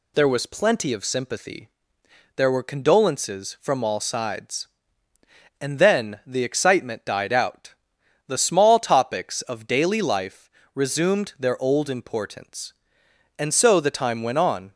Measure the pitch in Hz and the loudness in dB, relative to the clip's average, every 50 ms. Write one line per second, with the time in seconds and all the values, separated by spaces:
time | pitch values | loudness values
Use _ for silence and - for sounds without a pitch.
0 | _ _ _ 147 147 139 127 117 - - - - 208 220 233 - - 147 117 101 | _ _ _ 2 2 4 2 0 -2 -6 -8 -2 0 0 0 0 -2 -4 -4 -4
1 | - - - 131 131 _ 117 101 - - - - - _ _ _ _ _ _ _ | -6 -6 -6 -6 -6 _ -10 -10 -10 -14 -14 -16 -18 _ _ _ _ _ _ _
2 | _ _ _ _ _ _ _ - 135 131 131 127 120 - 139 143 127 151 170 214 | _ _ _ _ _ _ _ 0 0 2 0 0 -4 -6 -10 0 4 6 6 6
3 | 220 185 143 - - - 101 95 98 - - _ - - 139 131 117 107 107 104 | 6 4 0 -2 -6 -8 -8 -8 -10 -12 -16 _ -4 -4 -2 -2 -2 -2 -2 -2
4 | - - - 117 113 107 95 - - _ - - - _ _ _ _ _ _ _ | -4 -6 -6 -4 -4 -6 -6 -8 -10 _ -12 -12 -12 _ _ _ _ _ _ _
5 | _ _ _ _ _ _ _ _ _ _ _ _ 143 139 143 135 175 208 185 139 | _ _ _ _ _ _ _ _ _ _ _ _ -8 -8 2 4 4 4 6 2
6 | 110 107 101 - _ 127 127 127 123 120 - - - 180 196 170 131 123 113 - | -2 -6 -12 -16 _ -6 -4 -4 -4 -2 -4 0 2 4 2 2 0 -4 -12 -10
7 | _ - 104 101 101 98 120 127 110 90 - _ _ - _ _ _ _ _ _ | _ -4 -2 -2 0 0 0 0 0 -2 -6 _ _ -20 _ _ _ _ _ _
8 | _ _ _ _ _ - 131 123 - - 170 180 208 220 233 220 - - 175 131 | _ _ _ _ _ -8 -4 -4 -2 0 4 4 6 6 6 4 4 4 4 4
9 | - - 113 92 87 - - - - - 123 113 113 - 123 131 160 180 214 220 | 4 2 -4 -8 -8 -8 -10 -12 -8 -10 -12 -12 -4 -2 0 0 2 0 0 -2
10 | 196 135 104 98 95 95 - - _ _ _ _ _ _ _ 135 139 131 - 147 | 0 0 -2 -2 -2 -6 -12 -18 _ _ _ _ _ _ _ -4 -2 -2 0 -2
11 | 170 185 196 202 208 - _ _ 127 127 120 - 131 131 139 151 151 135 131 120 | 0 0 0 -2 -4 -8 _ _ -2 -2 -2 -2 0 0 0 0 0 -2 -6 -8
12 | - - - 110 101 - - - - _ - - - - _ _ _ _ _ _ | -8 -8 -6 -6 -6 -8 -12 -18 -20 _ -14 -14 -14 -14 _ _ _ _ _ _
13 | _ _ _ _ _ _ _ - 147 151 147 - - 233 208 175 143 143 - - | _ _ _ _ _ _ _ -6 -4 -2 0 4 6 6 6 6 2 0 -2 0
14 | 135 123 117 117 113 117 123 151 180 165 113 92 95 98 _ | -2 -2 -2 -2 -4 -2 0 0 0 0 0 -4 -8 -14 _